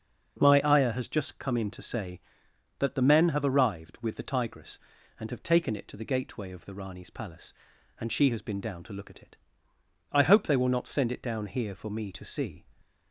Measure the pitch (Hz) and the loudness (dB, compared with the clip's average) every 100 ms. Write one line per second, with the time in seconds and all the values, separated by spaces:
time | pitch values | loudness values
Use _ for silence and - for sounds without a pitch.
0 | _ _ _ - 143 143 147 147 127 110 | _ _ _ 4 6 6 6 4 2 -2
1 | 117 156 143 - - 120 104 - - 117 | -2 -4 -4 -8 -4 -2 -2 -4 -6 -4
2 | 92 90 _ _ _ _ _ _ 135 - | -4 -10 _ _ _ _ _ _ -2 2
3 | 127 151 170 139 139 135 123 85 80 - | 4 6 4 2 2 2 2 0 -12 -6
4 | 113 - - 131 117 - - - _ _ | -6 -4 -4 -2 -4 -8 -16 -18 _ _
5 | _ _ 113 120 - 170 151 107 - 104 | _ _ -8 -8 2 2 2 -6 -6 -10
6 | 110 131 127 - 95 92 - 98 95 90 | -2 -2 -2 -10 -8 -10 -10 -10 -8 -10
7 | 90 - 104 82 - _ _ _ _ _ | -12 -10 -10 -10 -18 _ _ _ _ _
8 | 113 - 139 113 - 98 107 87 87 101 | -4 2 2 2 -4 -4 -4 -8 -10 -10
9 | - - - - _ _ _ _ _ _ | -10 -18 -20 -20 _ _ _ _ _ _
10 | _ 143 135 214 - 135 127 123 - - | _ 2 6 6 6 2 2 0 -2 0
11 | 120 - 123 110 104 127 107 95 107 107 | 0 -2 -4 -4 -2 -2 -4 -4 -6 -4
12 | 101 - 104 - 117 78 - _ _ _ | -6 -8 -6 -4 -4 -6 -20 _ _ _
13 | _ | _